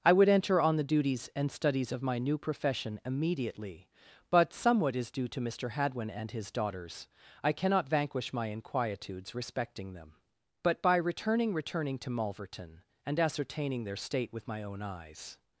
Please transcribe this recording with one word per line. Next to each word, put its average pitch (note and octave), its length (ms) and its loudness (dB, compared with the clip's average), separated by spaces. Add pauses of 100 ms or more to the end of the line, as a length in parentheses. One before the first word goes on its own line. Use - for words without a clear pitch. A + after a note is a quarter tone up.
I F3 100 8
would F#3+ 160 8
enter F#3+ 300 6
on D#3 180 4
the D3+ 60 2
duties C#3 520 2
and C#3+ 160 0
studies C3+ 400 0
of B2 100 -4
my B2+ 160 0
new C#3 220 0
profession C3 640 -2
immediately; C3 840 -4 (440)
but E3+ 200 6
somewhat G3+ 440 2
is B2 160 -2
due B2+ 160 -2
to - 120 -6
Mister A#2+ 300 -4
Hadwin B2+ 400 -2
and G#2 220 -6
his G#2+ 180 -6
daughters. F#2+ 580 -4 (360)
I D3+ 100 2
cannot F#3+ 340 2
vanquish C#3+ 460 0
my A#2 140 -2
inquietudes G#2+ 880 -4
respecting A#2 580 -6
them, D#2+ 220 -16 (480)
but E3+ 180 0
by F3+ 140 4
returning G#3+ 580 0
returning D3 460 -2
to - 100 -8
Malverton G2 720 -6 (240)
and D3 140 -2
ascertaining C#3+ 640 -2
their G2 120 -4
state - 380 -4
with A2+ 140 -8
my A2 160 -6
own G2+ 180 -8
eyes. F2 560 -10 (240)